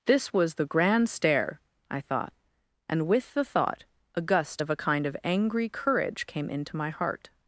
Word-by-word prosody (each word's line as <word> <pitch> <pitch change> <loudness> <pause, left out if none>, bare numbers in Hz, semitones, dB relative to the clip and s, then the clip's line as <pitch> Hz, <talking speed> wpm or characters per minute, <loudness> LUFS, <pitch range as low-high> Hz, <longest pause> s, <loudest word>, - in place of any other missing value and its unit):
This 265 +2 +4
was 170 -5 +3
the 155 - 0
grand 200 +10 +4
stair! 160 -7 +2 0.3
I - - -3
thought; - - -3 0.6
and 160 0 +1
with 225 - +1
the 285 0 +2
thought, - - 0 0.3
a 170 - 0
gust 165 -3 +1
of 155 - -3
a 155 - -1
kind 150 -1 +1
of 140 - -3
angry 220 +6 +1
courage 380 - 0
came 150 - -6
into 145 +3 -6
my 150 0 -2
heart. 155 - -4
170 Hz, 185 wpm, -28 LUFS, 155-230 Hz, 0.6 s, This